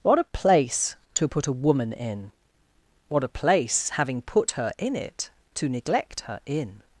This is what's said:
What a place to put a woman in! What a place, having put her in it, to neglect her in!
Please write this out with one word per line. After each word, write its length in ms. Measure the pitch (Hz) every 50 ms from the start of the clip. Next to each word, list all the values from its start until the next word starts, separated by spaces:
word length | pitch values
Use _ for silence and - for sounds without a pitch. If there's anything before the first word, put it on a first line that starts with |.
| _
What 160 | 196 269 320
a 40 | 339
place 720 | _ - - - 190 190 156 135 120 - - - - - _ _ _ _
to 120 | - 160
put 200 | 139 - 151 -
a 40 | 151
woman 420 | 131 127 135 151 147 135 117 113 110
in! 380 | - 120 117 104 101 98 98 _ _ _ _ _ _ _ _ _ _ _ _ _ _ _
What 160 | _ 147 147 131
a 60 | 120
place, 600 | _ - - 151 190 175 120 117 - - - -
having 320 | - - 143 131 131 120
put 300 | - - - 214 - -
her 220 | - - 117 110 -
in 180 | - 196 262 277
it, 340 | - - - _ - - - _ _ _ _ _
to 140 | - 160 139
neglect 520 | 127 123 _ - 131 - - _ - -
her 180 | - - 107 - _
in! 360 | - 143 156 143 98 98 101 _ _ _ _